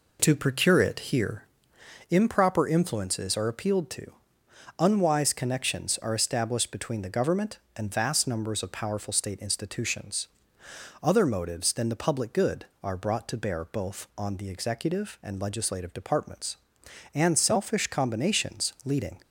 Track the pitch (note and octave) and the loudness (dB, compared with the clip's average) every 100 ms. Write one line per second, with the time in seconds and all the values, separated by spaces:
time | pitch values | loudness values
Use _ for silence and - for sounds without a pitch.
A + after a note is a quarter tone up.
0 | _ - - C#3+ C#3 C3 F3+ F3 G2+ - | _ 2 4 4 2 2 6 6 6 0
1 | - C3+ F#2+ A2 _ _ _ _ - - | 0 0 0 -4 _ _ _ _ -20 -20
2 | - F3 A3+ - F#3 F#3 C#3+ D#3+ F3 A2 | 2 4 4 6 4 4 4 4 2 -2
3 | F#2 - F#2+ - A2 A2+ G3 F#3+ D#3 - | -2 -4 -2 0 -2 -2 0 0 -2 -10
4 | - - _ _ _ - - - F3 G#3+ | -14 -20 _ _ _ -20 -20 2 4 6
5 | E3+ D3+ C#3+ - B2 B2+ - F2+ F2+ - | 4 4 2 0 -2 0 -2 -4 -4 -4
6 | A2+ A2 - B2 A2+ A#2+ - G#2 - A2+ | -2 -2 0 0 0 0 -2 -4 -6 -6
7 | F#2 A#2 C3+ F#3 G#3 - _ - G#2 A#2 | -2 0 2 2 -2 -10 _ -8 -4 0
8 | A#2+ D3+ - A2+ G#2+ G#2+ F#2+ - G#2+ G#2+ | 0 0 0 -2 -2 -4 -6 -6 -4 -4
9 | - - G#2 G2 G2+ - G2+ - A2+ - | -2 -4 -4 -8 -6 -6 -6 -6 -4 -6
10 | - - - _ _ _ - - - - | -6 -8 -8 _ _ _ -20 -18 -18 -2
11 | C#3 G#3+ E3 G2 F2 E2+ - - A#2 A2 | 4 4 4 2 -2 -2 -2 0 -2 0
12 | - C3+ G#2+ - F3 F2 - _ G2 F#2 | 0 0 -2 2 0 0 -12 _ -6 -4
13 | G#2 A2+ - A#2+ G#2+ E2 E2 A2+ F#2+ - | -2 -2 -4 -6 -4 -4 -4 -4 -6 -8
14 | - - G#2 F#2+ G2+ F#2 A#2 A#2 D#3+ F3+ | -14 -6 -6 -6 -8 -6 -4 -2 -2 -2
15 | G#3 - - G2 G2+ A2 - F#2 F2+ - | -6 -10 -10 -4 -4 -4 -4 -4 -8 -10
16 | - C#3+ - - - - _ _ - - | 0 -2 -2 -10 -10 -10 _ _ -20 -20
17 | - C#3+ E3+ D#3+ - F#3+ - G#3+ - - | -8 2 4 4 4 2 0 -2 0 0
18 | B2+ A2 E3+ G#3 - - - - B2+ C#3+ | 0 0 0 0 -2 -4 -6 -4 -2 -2
19 | F#2 - - | -2 -10 -20